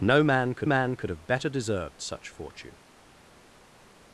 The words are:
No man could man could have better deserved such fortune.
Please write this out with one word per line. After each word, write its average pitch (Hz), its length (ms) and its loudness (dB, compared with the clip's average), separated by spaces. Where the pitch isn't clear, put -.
No 135 200 6
man 127 320 2
could - 120 -4
man 131 320 2
could - 120 -8
have 85 200 -8
better 127 200 0
deserved 110 520 -4
such - 280 -10
fortune. - 500 -16